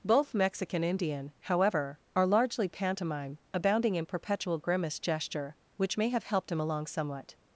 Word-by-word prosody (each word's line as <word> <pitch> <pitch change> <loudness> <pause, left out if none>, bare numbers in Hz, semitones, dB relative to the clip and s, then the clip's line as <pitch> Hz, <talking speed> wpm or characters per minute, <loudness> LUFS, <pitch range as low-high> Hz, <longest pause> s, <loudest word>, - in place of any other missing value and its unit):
Both 275 +6 +4
Mexican 190 -4 +1
Indian, 155 -6 -1
however, 170 -7 +2
are 185 0 +6
largely 220 +2 +3
pantomime, 165 -7 -3 0.2
abounding 200 +4 +3
in 165 -2 -1
perpetual 180 -1 -2
grimace 170 0 -1
gesture, 155 -3 -3 0.2
which 195 0 0
may 215 +2 +3
have 240 -2 0
helped 190 -3 -1
him 165 - 0
along 155 -1 -2
somewhat. 145 -4 -5
180 Hz, 150 wpm, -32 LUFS, 155-195 Hz, 0.2 s, are